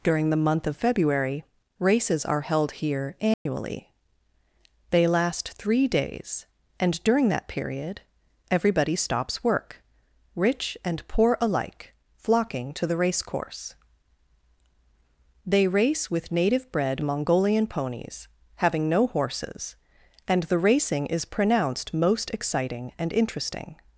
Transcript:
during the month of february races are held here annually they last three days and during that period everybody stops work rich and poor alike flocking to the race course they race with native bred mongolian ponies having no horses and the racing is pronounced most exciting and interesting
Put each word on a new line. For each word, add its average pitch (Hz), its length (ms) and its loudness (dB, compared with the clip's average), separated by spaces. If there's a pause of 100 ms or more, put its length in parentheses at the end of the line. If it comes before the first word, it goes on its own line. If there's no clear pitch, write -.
during 156 280 2
the 156 60 0
month 156 280 0
of 147 120 -4
february 147 680 0 (360)
races 185 440 2
are 147 180 -2
held 156 300 0
here 139 480 -4
annually - 680 -4 (1000)
they 170 160 4
last 170 460 -2
three 240 340 0
days - 580 -4 (340)
and 170 240 0
during 247 260 4
that 160 200 -2
period 143 520 -6 (500)
everybody 175 440 2
stops - 480 -4
work - 400 -2 (520)
rich 214 500 0
and 165 240 -4
poor 233 320 4
alike - 520 -2 (240)
flocking 214 580 0
to 170 120 -2
the 165 100 0
race 180 260 0
course - 520 -10 (1700)
they 196 220 4
race 214 440 0
with 170 200 -2
native 196 400 2
bred 139 320 -2
mongolian 180 640 2
ponies - 600 -8 (280)
having 160 320 2
no 196 180 4
horses - 680 -4 (540)
and 180 160 2
the 175 140 0
racing 180 480 2
is 165 180 -4
pronounced 196 680 0
most 175 380 0
exciting 127 680 -6
and 165 140 -4
interesting - 680 -2 (160)